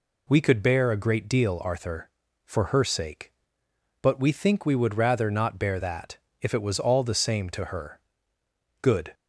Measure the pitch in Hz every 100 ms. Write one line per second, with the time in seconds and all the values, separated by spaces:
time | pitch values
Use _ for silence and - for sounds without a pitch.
0 | _ _ _ 147 143 113 110 131 127 107
1 | 117 110 104 131 110 87 - 87 90 80
2 | - _ _ _ _ - 98 139 127 -
3 | 80 - - _ _ _ _ _ _ _
4 | 131 131 139 147 196 202 151 131 117 101
5 | 117 120 110 104 113 95 101 95 92 85
6 | - - _ _ - 120 104 95 120 131
7 | 120 107 - 107 92 - 90 87 76 -
8 | _ _ _ _ _ _ _ _ 127 98
9 | 80 -